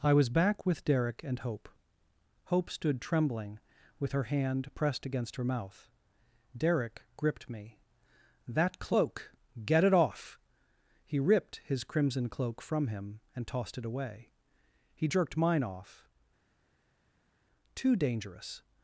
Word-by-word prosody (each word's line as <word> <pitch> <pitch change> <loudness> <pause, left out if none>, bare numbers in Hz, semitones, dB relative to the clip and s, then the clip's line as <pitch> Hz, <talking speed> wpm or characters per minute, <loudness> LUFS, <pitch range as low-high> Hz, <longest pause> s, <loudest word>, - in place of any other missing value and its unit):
I 145 -1 +6
was 145 -3 +6
back 185 - +3
with 180 -4 +1
Derek 125 -5 +1
and 130 -5 -3
Hope. 115 -4 -7 0.8
Hope 180 -1 +1
stood 145 -5 -1
trembling, 115 -9 -1 0.4
with 140 -1 -3
her 140 -1 +2
hand 135 0 -1
pressed 150 -4 -1
against 125 -4 -4
her 125 - -3
mouth. 120 -7 -4 0.7
Derek 135 -5 +1
gripped 150 -3 -2
me. 110 -1 -11 0.7
"That - - +1
cloak, - - 0 0.3
get 160 - +6
it 195 -1 +7
off!" 160 - +2 0.7
He 145 - -2
ripped 185 +4 +3
his 135 -3 -2
crimson 135 -3 0
cloak 120 -1 -4
from 155 -4 -1
him 105 +1 -8
and 120 -2 -6
tossed 125 -1 -5
it 120 - -8
away. 115 -2 -7 0.6
He 155 - -1
jerked 155 -2 +1
mine 165 -3 +4
off. 95 -4 -10 1.6
"Too 260 -2 +3
dangerous! 110 - -3
135 Hz, 135 wpm, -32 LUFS, 115-155 Hz, 1.6 s, it